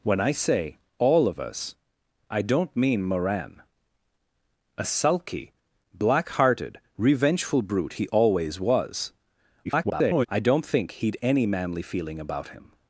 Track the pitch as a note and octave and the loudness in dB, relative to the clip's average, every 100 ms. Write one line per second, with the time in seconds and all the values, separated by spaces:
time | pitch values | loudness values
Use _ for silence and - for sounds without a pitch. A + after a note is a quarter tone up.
0 | A2+ G2 A2+ D3+ - A#2 D#2 - _ _ | 2 2 2 0 0 0 -2 -10 _ _
1 | B2 E3 A#2 D#2 A#1+ - - - _ _ | 4 4 2 -2 -8 -10 -12 -14 _ _
2 | _ _ _ G#2+ G#2 C3+ F3+ A#2+ C3+ A2+ | _ _ _ -4 0 0 0 -2 0 0
3 | F#2 F#2 F2+ G2+ D2 - _ _ _ _ | 0 0 0 -2 -6 -16 _ _ _ _
4 | _ _ _ _ _ _ _ - G#2+ - | _ _ _ _ _ _ _ -8 -4 0
5 | D3 F3 - D#2 - _ _ _ _ F2+ | 2 0 -4 -10 -10 _ _ _ _ -2
6 | G#2 C#3+ - - C3 A#2+ A#1+ - _ - | 2 2 0 2 4 2 -4 -12 _ 0
7 | A#2 C#3 C#3+ F3 - C#3 F#2+ G2 D2 - | 2 4 2 0 0 -2 0 -2 -2 -4
8 | G#2 G#2+ A2+ F#2 D#2+ E2 F#2+ B2 C#2 - | 0 4 4 4 -2 -4 0 0 0 -8
9 | - _ _ _ _ _ - D#3 A2 - | -10 _ _ _ _ _ -4 -2 -2 2
10 | B2+ E3 A#2+ G#2 A2 D3 - C3 F#2 - | 2 2 0 0 2 2 2 -2 -2 -4
11 | A2 - B2 C#3 A2+ F#2+ F2+ F2 - F#2 | -4 -2 0 0 0 -2 -4 -6 -6 -6
12 | D#2+ D#2 D2+ D2 - - - _ | -6 -8 -8 -8 -8 -16 -20 _